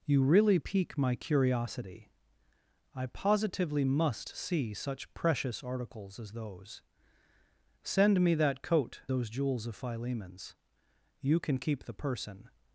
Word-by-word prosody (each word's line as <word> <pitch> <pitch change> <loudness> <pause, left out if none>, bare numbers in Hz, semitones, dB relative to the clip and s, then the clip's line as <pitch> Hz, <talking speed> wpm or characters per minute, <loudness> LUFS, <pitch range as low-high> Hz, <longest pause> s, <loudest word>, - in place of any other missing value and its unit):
You 140 -3 +4
really 190 +6 +7
pique 185 -2 -1
my 130 -3 +2
curiosity: 125 - -1 0.8
I 130 0 -4
positively 185 - +1
must 140 -2 0
see 145 - -2
such 135 +6 -6
precious 140 -7 0
articles 120 -6 -7
as 110 -3 -10
those. 105 -3 -10 1.0
Send 195 -1 +5
me 175 -2 +5
that 140 -4 +1
coat 160 -8 +1
those 125 -4 -1
jewels 125 -1 -2
of 115 - -7
Philemon's; 115 -7 -6 0.7
you 150 +5 +3
can 140 -5 -1
keep 140 +1 -2
the 120 - -9
person. 110 -2 -6
130 Hz, 125 wpm, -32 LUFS, 115-155 Hz, 1.0 s, really